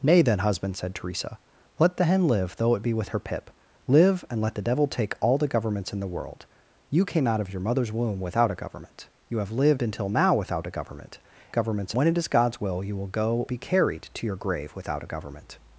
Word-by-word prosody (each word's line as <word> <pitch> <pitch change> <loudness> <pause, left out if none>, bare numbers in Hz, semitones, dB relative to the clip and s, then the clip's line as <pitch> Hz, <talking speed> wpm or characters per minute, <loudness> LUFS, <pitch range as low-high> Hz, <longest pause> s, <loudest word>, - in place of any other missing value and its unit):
"Nay, 170 +4 +8
then, 110 -8 +3
husband," 95 -1 -1
said 90 0 -6
Teresa; 90 +1 -6 0.4
"let 180 +3 +4
the 180 - +3
hen 185 +1 +4
live, 95 - +1
though 115 +1 +3
it 100 - 0
be 120 - -1
with 110 -3 -2
her - - -2
pip, - - -7 0.3
live, 175 +7 +6
and 115 -2 -2
let 110 0 -1
the 105 - -4
devil 125 +7 +2
take 115 -6 -2
all 120 +5 +4
the 150 0 +1
governments 110 -7 -2
in 100 - -3
the 100 -1 -4
world; 90 - -9 0.4
you 175 +7 +3
came 160 -8 +1
out 110 -1 +2
of 100 -2 -5
your 95 - -5
mother's 120 +2 0
womb 110 -4 -1
without 100 +6 +2
a - - -3
government, - - -13 0.2
you 115 - -4
have 105 -1 -3
lived 135 +2 +3
until 110 -3 -3
now 105 - +4
without - - -1
a - - -7
government, - - -10 0.3
governments 110 -3 -2
when 130 +7 +3
it 165 +1 +3
is 170 - -1
God's 120 0 +2
will 95 -2 -3
you 100 +1 -5
will 100 0 -5
go, 110 +4 -1
be 125 - -4
carried, 185 +10 0
to 115 - -5
your 100 -3 -3
grave 90 -6 -5
without - - -5
a - - -12
government. - - -10
115 Hz, 235 wpm, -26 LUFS, 100-130 Hz, 0.4 s, Nay